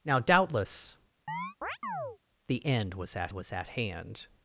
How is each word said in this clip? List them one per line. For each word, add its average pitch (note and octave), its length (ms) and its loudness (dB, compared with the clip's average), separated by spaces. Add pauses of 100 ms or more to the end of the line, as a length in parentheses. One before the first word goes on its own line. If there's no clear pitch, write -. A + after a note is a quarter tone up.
Now, C#3 160 4
doubtless, D#3+ 760 4 (1500)
the - 180 -2
end G#2+ 300 2
was F2+ 200 -6
at F2+ 180 -4
was F#2 200 -8
at F2+ 180 -4
hand. F#2 600 -6 (160)